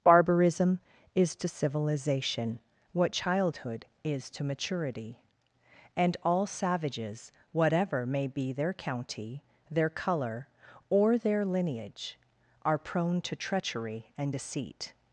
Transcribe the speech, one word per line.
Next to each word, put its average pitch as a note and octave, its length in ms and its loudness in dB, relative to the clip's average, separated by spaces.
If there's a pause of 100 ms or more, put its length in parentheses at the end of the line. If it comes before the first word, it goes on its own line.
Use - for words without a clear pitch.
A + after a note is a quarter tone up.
Barbarism F3 760 6 (340)
is F#3 220 2
to - 120 -6
civilization C#3 1120 -2 (340)
what F3 180 2
childhood F3 760 -2 (180)
is C#3+ 260 -4
to - 160 -8
maturity; C#3 760 -6 (760)
and F3 280 2
all F3+ 240 2
savages, C#3+ 840 -4 (200)
whatever D#3+ 520 2
may C#3 220 0
be C3 260 -4
their D#3 220 -2
county, A#2+ 680 -8 (280)
their D#3 180 2
color, C#3 600 -2 (420)
or G#3 260 6
their G#3 280 0
lineage, F3 760 -4 (440)
are D#3 140 2
prone F3 460 -2
to - 120 -6
treachery A2+ 840 -6
and C#3+ 140 -2
deceit. - 640 -8 (180)